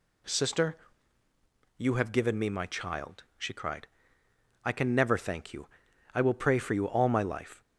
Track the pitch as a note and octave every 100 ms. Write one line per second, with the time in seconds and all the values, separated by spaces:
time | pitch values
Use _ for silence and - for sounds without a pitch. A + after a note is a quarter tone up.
0 | _ _ - - C3+ - D#3+ D#3 - _
1 | _ _ _ _ _ _ _ _ B2 B2
2 | A#2 A#2+ A#2 A2 A2 G2 F2+ - F#2 D#2
3 | C#2+ F2+ _ _ - - D#2+ D2+ - _
4 | _ _ _ _ _ _ B2 - B2+ A#2+
5 | B2 G#2+ - E2+ - C#2+ C#2+ _ _ _
6 | - - C3 B2 - B2+ - G2+ G2 A#2
7 | B2+ A2+ G2 - - - _